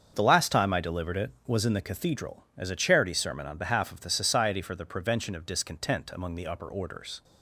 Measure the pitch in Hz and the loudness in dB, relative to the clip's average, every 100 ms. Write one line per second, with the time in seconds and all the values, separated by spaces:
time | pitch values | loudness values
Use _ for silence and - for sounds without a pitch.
0 | _ - 107 170 - 127 98 90 85 85 | _ 2 6 6 6 4 4 2 0 -2
1 | 82 92 - - - 113 113 101 - 95 | -2 -2 -4 -8 -2 2 2 0 -2 -4
2 | 175 143 85 - _ - 92 92 - 175 | -2 -2 -6 -12 _ -10 -6 -2 4 6
3 | 95 85 - 69 71 80 92 113 90 - | 6 0 -4 -6 -8 -6 0 0 0 -6
4 | 87 - - 127 110 95 - 92 82 95 | -4 0 2 2 2 0 -4 -10 -8 -4
5 | 90 117 - 87 82 87 - 82 - 110 | 0 0 -2 -8 -4 -4 -4 -6 -2 -4
6 | - - 90 85 82 85 82 98 90 - | -4 -8 -6 -4 -6 -6 -6 -6 -6 -10
7 | - - _ - | -14 -16 _ -20